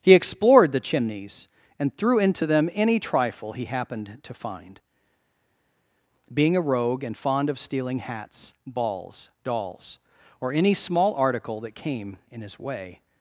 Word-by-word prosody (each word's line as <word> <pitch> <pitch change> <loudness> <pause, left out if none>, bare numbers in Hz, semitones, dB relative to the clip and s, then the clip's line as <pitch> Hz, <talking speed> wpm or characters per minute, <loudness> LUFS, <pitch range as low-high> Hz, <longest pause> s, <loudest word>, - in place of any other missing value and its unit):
He 190 - +10
explored 205 - +7
the 135 - 0
chimneys 105 -5 -4 0.3
and 140 -1 -2
threw 235 +3 +2
into 190 -6 +2
them 155 +1 +3
any 225 +2 +2
trifle 110 - -2
he 125 +2 -7
happened 120 -3 -7
to 125 - -14
find, 95 -3 -12 1.5
being 155 +4 +3
a 180 - +3
rogue, 130 -2 -1
and 110 -5 -7
fond 140 +4 -1
of 135 -4 -4
stealing 130 -2 -5
hats, 115 -4 -10
balls, 125 -3 -6
dolls, - - -7 0.4
or 130 0 -4
any 185 +7 +3
small 185 +2 +1
article 120 -5 -1
that 115 -2 -11
came 105 -11 -7
in 115 -2 -13
his 105 -1 -14
way. 95 -10 -10
130 Hz, 150 wpm, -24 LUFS, 115-160 Hz, 1.5 s, He